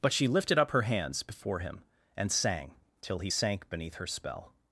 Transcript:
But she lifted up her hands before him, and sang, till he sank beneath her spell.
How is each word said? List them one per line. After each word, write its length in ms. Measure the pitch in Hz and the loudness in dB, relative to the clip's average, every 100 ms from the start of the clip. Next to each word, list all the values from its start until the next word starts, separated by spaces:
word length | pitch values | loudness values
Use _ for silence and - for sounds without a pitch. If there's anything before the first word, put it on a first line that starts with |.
But 120 | 139 | 2
she 140 | - 131 | 4 4
lifted 300 | 151 - 160 | 4 4 4
up 140 | 147 | 6
her 100 | 131 | 2
hands 400 | 110 110 71 69 | 2 0 0 -6
before 380 | - - 101 90 | -8 -8 -4 -4
him, 240 | 87 - _ _ _ - | -4 -10 _ _ _ -4
and 140 | 101 | 0
sang, 420 | - 117 85 69 - _ _ | 2 0 0 -6 -16 _ _
till 180 | - 92 | -6 -4
he 100 | 92 | -2
sank 420 | - 110 101 - | 0 0 0 -4
beneath 280 | 85 80 - | -6 -6 -8
her 100 | 85 | -8
spell. 480 | - - 50 - _ _ | -6 -8 -10 -14 _ _